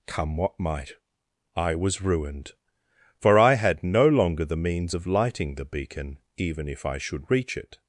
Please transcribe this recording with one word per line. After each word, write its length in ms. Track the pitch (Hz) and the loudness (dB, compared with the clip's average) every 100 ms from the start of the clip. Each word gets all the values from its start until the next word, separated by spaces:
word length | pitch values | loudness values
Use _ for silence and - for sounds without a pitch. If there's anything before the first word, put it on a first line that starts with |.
| - | -8
Come 280 | - 78 | -4 -2
what 240 | 78 90 - | -2 -2 -2
might, 340 | 82 73 69 - _ _ _ _ _ | -4 -4 -10 -18 _ _ _ _ _
I 200 | - 85 | -4 -2
was 260 | 82 98 - | 0 -2 -2
ruined, 500 | 95 85 71 71 69 _ _ _ _ _ _ _ | 0 0 -2 -10 -14 _ _ _ _ _ _ _
for 180 | 107 104 | 6 8
I 160 | 120 | 8
had 300 | 131 104 80 | 6 2 0
no 240 | 90 104 151 | 0 4 6
longer 380 | 143 87 80 | 6 4 0
the 120 | 76 80 | -2 -2
means 380 | 85 85 87 | -2 -2 -2
of 120 | 87 90 | -4 0
lighting 500 | 98 120 - 73 69 | 0 0 -4 -8 -8
the 100 | 69 | -8
beacon 520 | 73 69 - 69 71 _ - | -8 -8 -10 -10 -12 _ -6
even 320 | 90 76 73 | -4 -4 -8
if 160 | 69 - | -6 -6
I 120 | 69 | -6
should 320 | - 73 71 | -8 -10 -2
reach 280 | 131 123 - | -2 -2 -10
it. 200 | - - | -12 -20